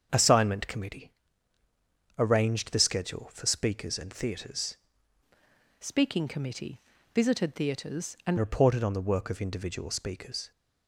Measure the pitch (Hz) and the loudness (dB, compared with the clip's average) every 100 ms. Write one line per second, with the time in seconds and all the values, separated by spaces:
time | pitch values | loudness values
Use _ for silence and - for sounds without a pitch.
0 | _ 123 - 117 107 98 - 117 98 - | _ 2 6 6 6 0 -4 -8 -8 -12
1 | - _ _ _ _ _ _ _ _ _ | -18 _ _ _ _ _ _ _ _ _
2 | _ - 110 110 110 113 - 110 - 95 | _ -2 4 4 4 0 -2 0 2 0
3 | 90 - - - - - 117 101 87 - | -4 -10 -12 -6 -4 0 -2 -2 -6 -8
4 | 90 - 123 90 - - - - _ _ | -10 -6 -6 -6 -10 -8 -8 -10 _ _
5 | _ _ _ _ _ _ _ _ - - | _ _ _ _ _ _ _ _ -2 2
6 | 277 175 151 151 135 - - - _ _ | 2 2 -2 -4 -6 -8 -10 -12 _ _
7 | _ - 233 247 165 - 143 135 - 143 | _ 2 2 2 0 0 -2 -2 -6 -8
8 | - - - 175 107 - 131 120 110 98 | -8 -6 -2 0 0 6 6 6 0 0
9 | 95 95 - 95 95 92 92 - - - | 0 0 0 -6 -4 -4 -6 -8 -8 -6
10 | 101 92 - - - _ _ _ | -8 -10 -10 -10 -10 _ _ _